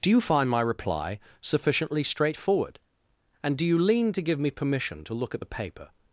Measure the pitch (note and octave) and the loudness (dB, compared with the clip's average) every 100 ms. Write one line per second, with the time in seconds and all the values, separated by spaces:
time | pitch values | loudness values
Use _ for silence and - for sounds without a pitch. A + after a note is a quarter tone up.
0 | F3+ A#3+ - D3+ C3 A#2+ A#2 A2 - D#2+ | 6 4 4 2 4 2 0 -2 -4 -4
1 | D#2 G#2 - _ - C#3 - C3+ D#3+ D3+ | -4 -8 -14 _ -2 0 2 0 -2 -2
2 | C#3+ - D3+ D3+ - G3 F2+ - _ _ | -2 0 0 0 0 0 0 -8 _ _
3 | _ _ _ _ D3 C#3 E3+ E3+ F#3 A#3 | _ _ _ _ -4 0 2 4 4 4
4 | A3+ G3 D#3+ D3 D3 - C#3 C3+ - D2+ | 2 0 -2 0 -2 -2 -2 -2 -4 -8
5 | D#2 A#2 - - - - F#2 - C#2+ _ | -8 -6 -4 -6 -8 -8 -8 -10 -20 _
6 | _ | _